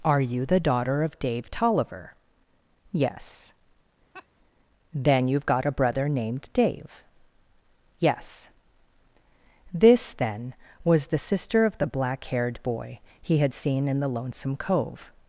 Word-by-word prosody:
"Are 145 -3 +4
you 125 0 -2
the 185 +5 +3
daughter 135 -2 +1
of 160 -2 -5
Dave 120 -3 -4
Tolliver?" 230 -2 -1 0.8
"Yes." - - -4 1.4
"Then 135 -3 +3
you've 140 +2 0
got 130 +3 +1
a 145 - +1
brother 135 +2 0
named 125 -1 -4
Dave?" 245 -2 -1 1.0
"Yes." - - -1 1.3
This, 230 +7 +7
then, 125 0 -5 0.3
was 165 -3 +3
the 160 -2 0
sister 200 - +2
of 215 - -1
the - - 0
black 135 0 -4
haired 120 -2 -3
boy 115 - -6 0.2
he 160 - +1
had 140 -4 +2
seen 140 +1 -1
in 135 0 -1
the 140 - -1
Lonesome 130 +2 -5
Cove. 180 +1 -3
135 Hz, 130 wpm, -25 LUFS, 125-155 Hz, 1.4 s, This